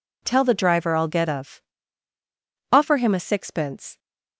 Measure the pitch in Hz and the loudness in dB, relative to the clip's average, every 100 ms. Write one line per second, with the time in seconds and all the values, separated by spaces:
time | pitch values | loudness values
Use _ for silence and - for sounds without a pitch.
0 | _ _ - 254 254 220 185 170 170 160 | _ _ -2 0 2 2 2 0 0 -2
1 | 160 165 165 143 139 - _ _ _ _ | 0 -2 -2 -4 -8 -20 _ _ _ _
2 | _ _ _ _ _ _ _ 269 294 277 | _ _ _ _ _ _ _ 2 4 2
3 | 240 190 - 202 - - 147 135 - - | 2 0 -2 -4 -4 -6 -6 -8 -18 -20
4 | _ _ _ | _ _ _